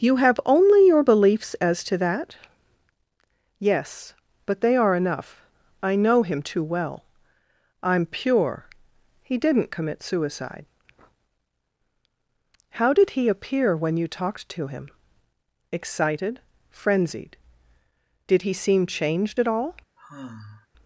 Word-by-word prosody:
"You 255 +3 +5
have 255 -2 +4
only 385 +8 +8
your 310 -4 +6
beliefs 215 -5 +4
as 175 -1 -1
to 190 - -2
that?" 180 - -3 1.2
"Yes, 205 -1 -3 0.3
but 200 -1 -3
they 235 +2 +3
are 215 -6 +3
enough. 180 -1 -4 0.3
I 190 0 0
know 230 +4 +4
him 145 -10 -4
too 170 +4 -5
well. 170 0 -6 0.8
I'm 180 -2 +1
pure 250 +8 -1 0.6
he 255 -2 -3
didn't 265 -5 0
commit 155 -2 -7
suicide." 155 -6 -6 2.0
"How 235 +3 +1
did 395 +5 +5
he 255 -2 -2
appear 220 0 0
when 160 0 -2
you 165 0 -2
talked 180 +4 -7
to 155 -5 -7
him 140 +1 -13 0.8
excited, 160 +10 -3 0.3
frenzied? 190 -6 -2 0.9
Did 185 -2 +3
he 195 -1 -3
seem 190 0 +1
changed 180 +8 -2
at 240 -1 +2
all?" 240 +10 -3
200 Hz, 120 wpm, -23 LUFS, 175-245 Hz, 2.0 s, only